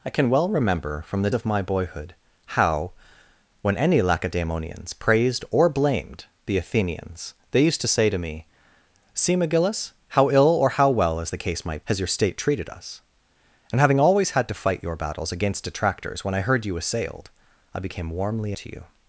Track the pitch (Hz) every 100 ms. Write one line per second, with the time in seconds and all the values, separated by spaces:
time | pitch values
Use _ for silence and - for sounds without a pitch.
0 | - - 127 131 180 190 110 87 73 73
1 | - 98 101 120 110 104 92 95 90 78
2 | 78 - _ _ - - 92 76 87 -
3 | - - _ _ _ _ 104 95 160 156
4 | 90 85 90 87 82 82 80 - 85 -
5 | - 113 127 120 - 127 170 139 143 110
6 | - - - _ - 95 - 117 92 -
7 | - 82 - _ _ 127 156 - 117 -
8 | 110 95 82 78 - _ _ _ _ _
9 | _ - - 180 165 165 185 220 - _
10 | _ - 135 135 147 170 135 - 139 117
11 | 85 82 82 87 - 82 85 76 - 98
12 | 92 - 101 - - 143 80 - - -
13 | _ _ _ _ _ _ _ 120 139 139
14 | 151 202 190 135 117 - 95 92 85 80
15 | 76 76 80 87 101 98 - - 104 -
16 | - - 101 95 95 127 107 85 - 117
17 | 98 - - _ _ _ _ 90 92 -
18 | 85 82 101 113 104 98 - - - _